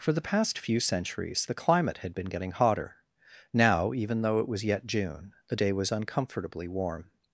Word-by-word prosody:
For 155 Hz, -, +2 dB
the 165 Hz, -, 0 dB
past 205 Hz, +6 st, +1 dB
few 115 Hz, 0 st, 0 dB
centuries 90 Hz, -7 st, +1 dB
the -, -, -4 dB
climate 170 Hz, +1 st, +2 dB
had 90 Hz, -2 st, -9 dB
been 95 Hz, -, -6 dB
getting 95 Hz, 0 st, -6 dB
hotter; -, -, +2 dB, 0.6 s
now, 115 Hz, -2 st, +5 dB
even 115 Hz, -2 st, -2 dB
though 110 Hz, 0 st, +2 dB
it -, -, -1 dB
was 110 Hz, -4 st, -3 dB
yet 105 Hz, +1 st, -1 dB
June, 100 Hz, -4 st, -4 dB, 0.2 s
the -, -, -2 dB
day 100 Hz, -1 st, +1 dB
was 95 Hz, +2 st, 0 dB
uncomfortably 110 Hz, -, -4 dB
warm. 90 Hz, -3 st, -5 dB
105 Hz, 190 wpm, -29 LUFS, 95-115 Hz, 0.6 s, now